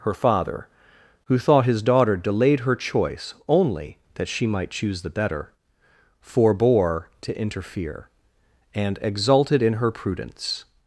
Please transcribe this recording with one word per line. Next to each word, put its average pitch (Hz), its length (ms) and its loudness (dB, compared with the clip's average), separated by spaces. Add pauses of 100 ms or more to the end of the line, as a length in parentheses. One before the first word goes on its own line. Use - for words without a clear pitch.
Her 107 140 -4
father, - 520 0 (580)
who 131 120 2
thought 131 300 4
his 110 160 0
daughter 120 340 4
delayed 117 440 2
her 123 140 0
choice - 600 -4 (120)
only 113 520 0 (160)
that - 120 -4
she - 200 -4
might 101 240 -2
choose 98 320 -4
the 85 80 -8
better, 87 420 -4 (680)
forbore 107 1000 2
to - 180 -8
interfere, 98 720 -8 (680)
and 101 280 -2
exulted 127 600 2
in 113 120 2
her 113 180 0
prudence. - 760 -8 (220)